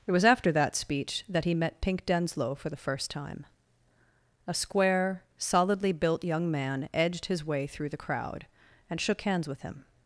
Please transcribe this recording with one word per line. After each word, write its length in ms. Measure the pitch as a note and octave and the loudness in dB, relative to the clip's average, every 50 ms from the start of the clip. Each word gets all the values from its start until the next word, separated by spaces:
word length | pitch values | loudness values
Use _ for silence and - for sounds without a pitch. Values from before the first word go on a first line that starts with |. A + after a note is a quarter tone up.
| _ | _
It 40 | - | 2
was 140 | F3+ F3+ F#3+ | 2 6 8
after 260 | A3+ B3 - - F3+ | 6 6 6 4 2
that 240 | D3+ D#3 C#3+ - - | 4 4 2 2 0
speech 480 | - - - D3 C#3 - - - - - - | -6 -4 -2 -4 -4 -4 -4 -6 -8 -8 -2
that 160 | F3+ E3 - | -2 0 0
he 80 | F3 E3+ | 2 0
met 280 | E3 E3 D#3+ - _ | 0 0 -2 -2 _
Pink 240 | - F#3+ F#3 F3+ _ | -2 -2 -2 -2 _
Denslow 520 | - F3+ F3 F3 E3 - D#3 B2+ A#2+ C#3 | 0 2 2 2 -2 -2 -2 -2 -2 -4
for 140 | - - D3+ | -4 0 -2
the 60 | D3 | -2
first 340 | - - - C3+ C#3 - - | 0 0 -4 -2 -2 -4 -6
time. 340 | - D3 C#3+ - - - C#3+ _ _ _ _ _ _ _ _ _ _ _ _ _ _ _ _ _ _ _ _ - | -6 -8 -8 -10 -12 -14 -14 _ _ _ _ _ _ _ _ _ _ _ _ _ _ _ _ _ _ _ _ -6
A 60 | E3+ | -4
square, 680 | - - - - G3 F#3+ F#3+ F#3 F#3 F#3 F#3+ F#3+ F#3 _ _ _ _ | -4 -4 0 2 4 4 4 4 2 2 0 -2 -6 _ _ _ _
solidly 540 | - - - F3+ F3+ F#3+ G#3 F#3+ G3+ G3 | -4 2 4 4 6 4 2 2 2 0
built 320 | F3+ D3+ F3+ E3 E3 - - | 2 2 2 2 2 0 0
young 260 | F3 D#3+ D#3+ E3+ E3+ | -2 0 0 0 0
man 380 | D#3 C#3+ C3+ C3+ C3+ C3+ C#3+ - - | 0 0 -2 -2 -2 -4 -6 -2 0
edged 320 | - E3 F3 F3+ E3 - | 0 0 0 0 -6 -4
his 180 | - F#3 E3 D3+ | -4 -4 -4 -2
way 220 | D#3+ D3+ C#3 C#3 | -2 -2 -2 -2
through 220 | C#3+ - - D3+ D3 | -4 -6 -6 -6 -6
the 80 | - | -6
crowd, 500 | - - - C#3+ A#2+ A#2+ - - - - - _ _ - _ - _ _ _ | -8 -4 -4 -4 -4 -4 -6 -8 -10 -12 -16 _ _ -20 _ -20 _ _ _
and 120 | E3+ D#3 | -6 -4
shook 200 | - - G#3 - | 0 0 -2 0
hands 260 | - G#3 F#3+ F3 D#3 | 0 0 2 2 0
with 140 | C#3+ C3+ - | -2 -6 -8
him. 240 | - - - C#3 - _ _ _ _ | -8 -12 -12 -12 -18 _ _ _ _